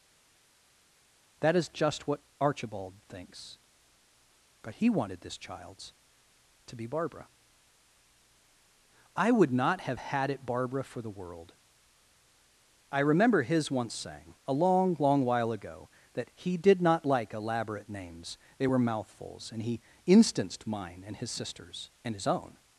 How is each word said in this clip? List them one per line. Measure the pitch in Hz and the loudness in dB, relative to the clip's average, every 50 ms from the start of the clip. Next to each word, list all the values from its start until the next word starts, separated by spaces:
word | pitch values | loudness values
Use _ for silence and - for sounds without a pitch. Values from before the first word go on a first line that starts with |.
| _ _ _ _ _ _ _ _ _ _ _ _ _ _ _ _ _ _ _ _ _ _ _ _ _ _ _ _ | _ _ _ _ _ _ _ _ _ _ _ _ _ _ _ _ _ _ _ _ _ _ _ _ _ _ _ _
"That | 147 156 170 | 2 2 4
is | 180 156 - | 2 0 -2
just | - - 160 151 - - - | -2 0 0 0 0 -2 -4
what | - 147 - _ _ _ _ | -6 -6 -6 _ _ _ _
Archibald | 139 147 139 - - 113 110 98 95 95 95 104 _ _ | 0 0 0 -2 -10 -10 -10 -10 -10 -12 -14 -18 _ _
thinks. | - 90 87 - - - - - - _ _ _ _ _ _ _ _ _ _ _ _ _ _ _ _ _ _ _ _ _ | -16 -16 -16 -16 -18 -18 -18 -18 -20 _ _ _ _ _ _ _ _ _ _ _ _ _ _ _ _ _ _ _ _ _
But | - 113 104 | -18 -16 -6
he | - 214 240 | 0 0 2
wanted | 226 160 113 95 95 87 | 2 2 -2 -2 -8 -12
this | - 90 - - | -12 -14 -14 -14
child's | - - 92 92 87 87 95 - - - _ _ _ _ _ _ _ _ _ _ _ _ _ _ _ | -12 -14 -14 -14 -14 -18 -18 -18 -20 -20 _ _ _ _ _ _ _ _ _ _ _ _ _ _ _
to | - - | -18 -12
be | 113 113 | -12 -10
Barbara. | 113 139 156 170 156 - 95 - _ _ _ _ _ _ _ _ _ _ _ _ _ _ _ _ _ _ _ _ _ _ _ _ _ _ _ _ _ _ _ _ _ _ _ _ _ _ | -6 -4 -4 -4 -6 -8 -12 -20 _ _ _ _ _ _ _ _ _ _ _ _ _ _ _ _ _ _ _ _ _ _ _ _ _ _ _ _ _ _ _ _ _ _ _ _ _ _
I | - 180 226 | 0 2 4
would | 254 226 180 135 | 6 6 6 6
not | 127 123 131 156 185 185 | 4 2 2 2 0 0
have | - - 127 | -4 -6 -6
had | - - - - 139 135 139 | -6 -6 -4 -2 -2 -2 -2
it | 135 131 131 | -4 -6 -6
Barbara | 123 123 123 127 123 127 135 123 | -4 -2 -2 -2 -2 -4 -6 -6
for | - - 127 | -6 -10 -10
the | 110 113 | -10 -10
world. | 98 101 92 85 87 85 82 90 - _ _ _ _ _ _ _ _ _ _ _ _ _ _ _ _ _ _ _ _ _ _ _ _ _ _ _ | -10 -12 -12 -14 -14 -16 -16 -20 -20 _ _ _ _ _ _ _ _ _ _ _ _ _ _ _ _ _ _ _ _ _ _ _ _ _ _ _
I | 139 139 | -2 0
remember | 143 147 151 170 220 254 220 165 | 4 4 6 6 6 6 6 4
his | 120 107 165 160 143 - | 2 2 0 0 0 0
once | 139 127 120 110 - | -2 -2 -2 -4 -6
saying, | - - 87 76 73 - 82 - _ _ | -10 -10 -12 -12 -14 -18 -20 -20 _ _
a | - | -4
long, | 139 139 175 185 185 185 185 185 175 - | 0 2 2 4 4 4 4 2 0 2
long | 151 139 143 143 131 | 2 4 4 4 2
while | 120 120 120 117 113 | 2 2 0 0 -2
ago | 113 104 101 87 80 80 80 - _ - _ _ _ | -4 -6 -8 -14 -14 -16 -18 -20 _ -20 _ _ _
that | 127 120 - _ | -8 -8 -8 _
he | - - 180 180 | -8 -4 -4 -4
did | 170 156 196 196 185 | 4 6 6 6 6
not | 175 165 165 165 - | 6 4 4 4 4
like | 135 139 123 110 - - | 2 2 2 0 -4 -6
elaborate | 107 104 113 113 117 110 107 107 101 101 - | -6 -2 -2 -2 -2 -2 -4 -6 -8 -8 -8
names; | 104 98 92 85 85 85 85 - - _ _ - - _ | -10 -10 -10 -10 -14 -14 -14 -16 -16 _ _ -20 -6 _
they | 135 | 0
were | 131 131 127 | 2 4 4
mouthfuls; | 123 117 113 107 98 - - - 95 90 90 92 - - | 4 2 0 -4 -6 -10 -16 -16 -14 -14 -14 -14 -14 -10
and | 110 113 | -10 -6
he | 110 120 117 110 _ - - - _ | -4 -4 -6 -6 _ -18 -20 -6 _
instanced | - 185 226 220 - - 131 107 85 - - - 110 | 8 10 10 10 8 4 -2 -4 -4 -8 -10 -6 -6
mine | 107 101 92 85 90 92 92 | -6 -6 -6 -10 -12 -14 -14
and | 104 101 | -14 -10
his | - 123 117 | -8 -8 -8
sister's, | - - 120 - - - - - - - - - _ _ - | -8 -8 -8 -10 -12 -14 -18 -16 -16 -16 -16 -16 _ _ -8
and | 120 110 | -8 -8
his | 98 95 135 | -2 0 0
own. | - - 82 - - _ _ _ _ | 0 0 -4 -12 -20 _ _ _ _